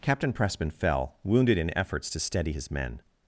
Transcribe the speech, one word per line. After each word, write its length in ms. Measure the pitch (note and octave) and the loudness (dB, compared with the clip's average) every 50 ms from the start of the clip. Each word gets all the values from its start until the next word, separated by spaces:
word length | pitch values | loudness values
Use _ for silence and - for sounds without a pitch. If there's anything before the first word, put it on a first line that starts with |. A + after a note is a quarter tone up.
Captain 320 | - D3 C#3 C#3 - C#3 A#2 | 0 0 0 0 0 -2 0
Pressman 380 | - G#2+ G2 - - E2 D2+ | 0 0 0 0 -2 -4 -4
fell, 440 | - - - F2 D2 C2+ C2 C2 - _ - | -2 0 0 2 2 2 -2 -4 -8 _ 0
wounded 360 | F#2+ G#2+ B2 C3 A#2+ A2 E2+ | 2 4 6 6 6 4 2
in 180 | D#2+ E2+ - | 2 0 0
efforts 320 | - F#2+ - - D2+ - - | -2 -2 -2 -4 -6 -6 -6
to 100 | - D#2+ | -6 -6
steady 320 | - - - F#2 D#2+ D#2 | -6 -2 -2 -2 -2 -2
his 220 | D2+ C#2+ C2 - | -4 -4 -6 -6
men. 300 | D2 C#2+ C2 A#1+ A#1+ B1 _ _ _ _ _ | -4 -4 -4 -6 -8 -12 _ _ _ _ _